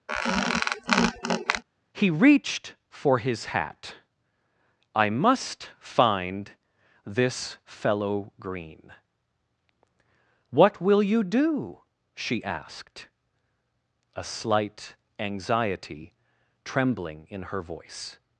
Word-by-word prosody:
He 200 Hz, -3 st, +2 dB
reached 275 Hz, -, +5 dB
for 135 Hz, -4 st, +2 dB
his 120 Hz, -3 st, -3 dB
hat. -, -, -5 dB, 1.0 s
"I 110 Hz, -1 st, +4 dB
must 230 Hz, -, +1 dB
find 95 Hz, +1 st, +1 dB, 0.5 s
this 125 Hz, +4 st, -2 dB
fellow 100 Hz, +1 st, -2 dB
Green." 90 Hz, -5 st, -12 dB, 1.6 s
"What 195 Hz, -3 st, +6 dB
will 200 Hz, +3 st, +5 dB
you 220 Hz, +2 st, +2 dB
do?" 270 Hz, -, 0 dB, 0.3 s
she -, -, -4 dB
asked, -, -, -10 dB, 1.1 s
a -, -, -8 dB
slight 105 Hz, -1 st, -3 dB, 0.2 s
anxiety 100 Hz, 0 st, -3 dB, 0.5 s
trembling 90 Hz, -13 st, -2 dB
in 100 Hz, -3 st, -11 dB
her 95 Hz, -, -4 dB
voice. 85 Hz, -2 st, -12 dB
110 Hz, 80 wpm, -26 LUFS, -, 1.6 s, What